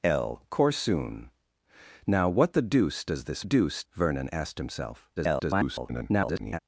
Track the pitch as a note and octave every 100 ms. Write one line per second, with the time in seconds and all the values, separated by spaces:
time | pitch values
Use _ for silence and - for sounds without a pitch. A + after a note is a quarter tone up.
0 | F2 C#2+ A1+ A#1+ _ - D3 C#3+ - E2
1 | A#1 A1 A1+ _ _ _ _ - - -
2 | - G2 F2+ F2+ F3 D#3+ A2+ C#3 E2+ -
3 | - D2 - C#2 - C3+ D#2+ - - -
4 | E2+ C2+ C2 D#2+ D2+ - D2+ - A1+ -
5 | _ - D#2+ C#2+ D#2 G2 C#2 - B1 A#1+
6 | A1+ G2+ D2+ - G1+ E2+